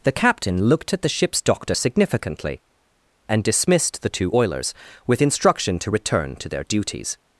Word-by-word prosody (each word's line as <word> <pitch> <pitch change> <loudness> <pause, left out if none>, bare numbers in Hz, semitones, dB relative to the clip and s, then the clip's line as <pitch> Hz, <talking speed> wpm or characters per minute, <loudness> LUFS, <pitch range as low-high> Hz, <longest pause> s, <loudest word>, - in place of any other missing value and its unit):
The 135 - +3
captain 105 - +1
looked 155 - +2
at 195 - -1
the 155 - 0
ship's - - +1
doctor - - 0
significantly - - -1 0.7
and 110 -1 +1
dismissed 165 - +3
the 105 - -2
two 90 -2 -3
oilers 120 -5 +1 0.3
with 125 +1 +2
instruction 145 - +3
to 100 - -4
return 100 -10 -1
to - - -10
their - - -6
duties. 105 -2 -3
115 Hz, 160 wpm, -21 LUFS, 100-155 Hz, 0.7 s, The